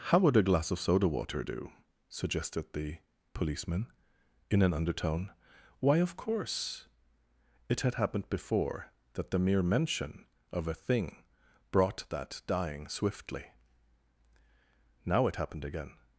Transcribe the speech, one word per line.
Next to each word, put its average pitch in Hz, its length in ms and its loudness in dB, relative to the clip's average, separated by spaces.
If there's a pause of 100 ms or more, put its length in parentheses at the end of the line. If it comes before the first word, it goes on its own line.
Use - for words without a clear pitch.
"How 180 140 6
would 160 160 6
a 107 80 8
glass 90 280 4
of 87 80 -2
soda 95 280 4
water 67 360 -2
do?" 60 300 -8 (360)
suggested - 680 -4
the 76 240 -6 (340)
Policeman, 85 600 -2 (580)
in 104 120 6
an 92 120 4
undertone. 82 580 -2 (480)
"Why, 143 180 4
of 175 180 0
course!" - 720 -6 (800)
It - 140 0
had 131 120 0
happened 104 340 -2
before - 640 -2 (220)
that - 160 -6
the 95 80 0
mere 95 240 4
mention 95 640 -2 (260)
of 85 140 -4
a 82 80 -2
thing 110 520 -4 (440)
brought 95 400 2
that - 380 -8
dying 76 400 -4
swiftly. - 640 -6 (1500)
Now 107 220 4
it 85 80 -2
happened 76 280 -6
again. 76 360 -10 (200)